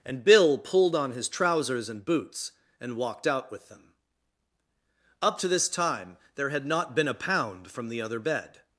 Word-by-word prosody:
And 125 -1 -9
Bill 180 -10 +8
pulled 185 +1 +2
on 140 -5 -1
his 120 -1 -4
trousers 140 - 0
and 105 -3 -12
boots - - -3 0.3
and 120 -1 -9
walked 125 +5 -6
out 135 -5 -1
with - - -15
them. - - -25 1.3
Up 210 +1 +2
to 190 - -1
this 180 0 +3
time 165 - -3 0.2
there 140 0 -2
had 145 -1 -3
not 160 +4 -2
been 155 -2 +2
a - - -2
pound 100 - -3
from 120 +1 -9
the 115 +1 -6
other 115 +1 -6
bed. - - -4
140 Hz, 185 wpm, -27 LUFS, 115-175 Hz, 1.3 s, Bill